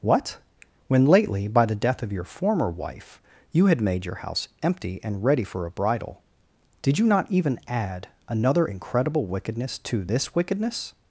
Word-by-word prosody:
What? - - +1 0.5
when 130 0 +6
lately 150 - +5
by 115 +2 +5
the 110 - -2
death 120 +5 0
of 110 -4 -5
your 95 -3 -4
former 180 - -1
wife 85 - -11 0.3
you 180 +5 +5
had 170 -9 +5
made 95 -4 0
your 90 - -8
house - - -3 0.2
empty 165 - -2
and 105 -2 -5
ready 135 -1 +3
for 90 -3 -6
a - - -10
bridal, 105 +4 -3 0.6
did 135 +2 +2
you 225 - +4
not 205 -4 +3
even 175 - +1
add 100 -7 -4 0.2
another 130 +9 +2
incredible 125 - -1
wickedness 110 +7 -5
to 105 -7 -4
this 115 +9 -2
wickedness? 195 +7 -2
120 Hz, 175 wpm, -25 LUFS, 100-165 Hz, 0.6 s, when